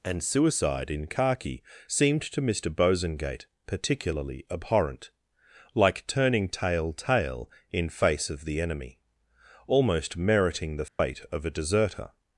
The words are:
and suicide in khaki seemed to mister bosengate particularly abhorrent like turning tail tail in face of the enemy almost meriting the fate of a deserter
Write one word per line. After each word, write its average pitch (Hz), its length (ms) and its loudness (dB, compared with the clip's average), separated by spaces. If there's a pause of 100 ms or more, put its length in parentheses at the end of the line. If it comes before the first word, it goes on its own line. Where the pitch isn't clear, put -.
and 90 200 -2
suicide 71 640 0
in 76 160 -2
khaki 127 560 -2 (260)
seemed 147 340 2
to - 180 -4
mister 110 300 0
bosengate 80 760 0 (200)
particularly 73 840 -4
abhorrent 90 640 0 (640)
like 98 320 4
turning 123 420 2
tail 82 440 -2
tail 67 580 -2 (220)
in 85 160 0
face - 420 0
of 73 140 -8
the 78 160 -2
enemy 78 400 -6 (680)
almost 113 500 2
meriting 87 600 2
the 73 80 -4
fate - 380 -2 (100)
of 78 120 -6
a 82 60 -2
deserter 87 600 -2 (240)